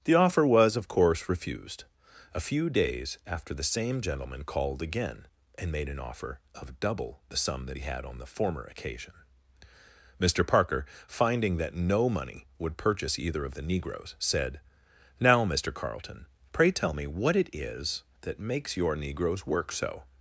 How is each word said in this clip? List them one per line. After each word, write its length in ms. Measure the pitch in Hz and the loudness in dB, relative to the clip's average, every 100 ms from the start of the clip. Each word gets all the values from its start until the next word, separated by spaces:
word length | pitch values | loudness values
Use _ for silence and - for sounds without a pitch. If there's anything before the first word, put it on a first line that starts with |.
The 100 | - | 6
offer 300 | 165 185 175 | 8 8 6
was, 300 | 147 117 110 | 8 8 8
of 120 | 117 - | 4 0
course, 420 | - 87 80 - | 6 6 6 0
refused. 540 | 90 - 55 - - - _ _ - - | -2 -2 -8 -10 -14 -16 _ _ -20 -8
A 60 | 78 | -6
few 320 | - 147 165 | -2 0 2
days 480 | 113 73 62 - - - | 2 2 0 -8 -10 -6
after 260 | 80 - | -8 -6
the 100 | 71 | -4
same 380 | 69 117 117 131 | 0 0 0 -2
gentleman 420 | 80 67 64 64 | -2 -4 -6 -8
called 380 | 69 - 69 67 | -4 -2 -2 -2
again, 460 | 80 113 98 52 - _ _ - | -4 -4 -4 -8 -18 _ _ -8
and 120 | 87 | -4
made 180 | 76 71 | -4 -4
an 100 | 69 | -6
offer 400 | 62 62 62 - _ | -8 -10 -10 -12 _
of 240 | - 64 64 | -16 -16 -4
double 420 | 104 107 58 - _ | -4 -2 -6 -10 _
the 80 | - | -2
sum 300 | - 65 65 | -2 -2 -6
that 100 | 67 | -8
he 60 | |
had 240 | 67 64 67 | -6 -6 -8
on 120 | 62 | -12
the 80 | 62 | -12
former 380 | - 104 76 | -2 -2 -2
occasion. 480 | - - 73 58 - - _ _ _ _ - - - - - _ | -10 -10 -10 -10 -16 -20 _ _ _ _ -20 -20 -20 -20 -20 _
Mister 280 | 92 - 85 | 2 2 4
Parker, 400 | 117 90 65 69 - - | 4 4 -2 -6 -16 -16
finding 520 | - 117 120 107 85 | 0 2 4 0 0
that 160 | 80 | -2
no 340 | 82 87 104 123 | -2 2 2 2
money 380 | 92 62 50 - _ | 0 -6 -12 -20 _
would 200 | 80 82 | -6 0
purchase 420 | 107 104 - - | 0 0 -4 -2
either 240 | 85 76 | -2 -4
of 120 | 67 67 | -6 -6
the 60 | |
Negroes, 540 | 76 92 - 50 - - | -2 -2 -2 -10 -14 -4
said, 420 | - 80 65 65 _ _ _ _ - _ | -2 0 -2 -8 _ _ _ _ -20 _
"Now, 240 | 123 123 | 6 6
Mister 280 | 104 69 - | 4 0 -2
Carlton, 560 | 76 60 53 - 57 - _ _ | -6 -6 -8 -12 -16 -20 _ _
pray 180 | - 170 | 2 2
tell 220 | 185 87 | 4 -4
me 120 | 73 71 | -2 -6
what 300 | 80 131 190 | -2 0 0
it 180 | 185 | -2
is 500 | 76 64 58 - - _ _ | -4 -8 -6 -8 -8 _ _
that 180 | - - | -10 -6
makes 380 | 107 139 147 - | -6 -6 -4 -2
your 180 | 85 | 0
Negroes 520 | 76 71 73 85 95 - | 0 -4 -2 -2 -2 -2
work 240 | 85 - | -2 -2
so? 320 | - - - - _ | -6 -6 -6 -16 _